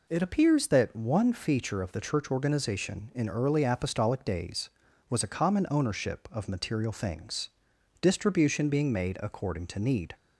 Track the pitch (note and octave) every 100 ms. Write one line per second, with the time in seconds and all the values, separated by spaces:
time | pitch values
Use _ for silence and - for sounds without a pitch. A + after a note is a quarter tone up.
0 | _ E3 F3+ - D#4+ D4+ - C3+ G#2+ A2+
1 | A2+ E3 A#3+ A#3 - C3+ - G2+ F#2 A2
2 | - D3+ - C3 C#3+ D3 A#2+ G2 - G#2
3 | G#2+ B2 G#2+ G2+ C3+ D3+ C3 B2 - -
4 | A2 F#2 - F2+ F2 - - _ _ _
5 | _ A#2+ - - E3 G3+ F#3+ D3 B2+ F#2+
6 | - - - A2 G2 G2 - A2+ A2 G#2+
7 | G#2 D#2+ - - - _ _ _ _ _
8 | F3 F#3+ - F#3 D3 - D3 C#3+ D3 G#2
9 | F2+ F#2+ G#2 - G2 E2 F2 G2 A2+ B2
10 | D#2 - _